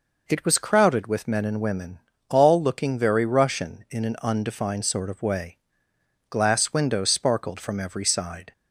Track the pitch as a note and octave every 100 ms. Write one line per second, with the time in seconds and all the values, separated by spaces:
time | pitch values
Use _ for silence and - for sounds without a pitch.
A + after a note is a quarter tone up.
0 | _ _ _ D#3 E3+ - - G#3+ G3+ A#2+
1 | F#2+ G#2+ - G#2+ G#2+ G#2+ G#2+ F#2 F2 F2+
2 | _ _ _ C3 D3 E3+ C#3+ - C#3+ B2
3 | A#2 A2 A2+ C3 C3+ - E2+ F2+ - A#2
4 | A2+ A2+ A#2 A2 G#2+ - G#2 G2+ - G#2
5 | F#2+ G2 A2 F#2+ F2 _ _ _ _ _
6 | _ _ _ A2 G#2+ A2+ - D3+ C#3+ G#2+
7 | F#2+ - C3+ A2+ - F2+ - G2+ F#2+ G2
8 | G2+ - F2 F2 F2+ _ _